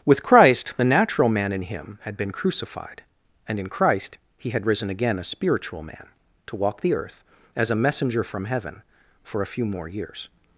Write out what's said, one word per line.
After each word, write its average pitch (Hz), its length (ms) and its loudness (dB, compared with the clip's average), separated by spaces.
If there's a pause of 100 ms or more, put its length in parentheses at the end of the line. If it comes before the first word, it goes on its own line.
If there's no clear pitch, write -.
With 143 200 4
Christ 151 540 8
the 127 60 2
natural 127 460 4
man 101 220 0
in 95 100 -4
him 87 400 -10
had - 160 -10
been 101 140 -4
crucified, - 720 -6 (440)
and 110 120 -4
in 92 100 -8
Christ - 480 0 (220)
he 131 100 -8
had 110 160 -4
risen 104 260 0
again 98 300 -2
a 90 60 -8
spiritual 110 580 -2
man, - 240 -16 (400)
to - 80 -8
walk 101 240 -2
the 180 140 0
earth, - 280 -6 (320)
as 113 160 0
a 113 60 2
messenger 120 480 0
from 98 220 -6
heaven, 104 380 -6 (400)
for - 180 -6
a 95 60 -4
few 120 180 -4
more 92 240 -6
years. 95 400 -10 (280)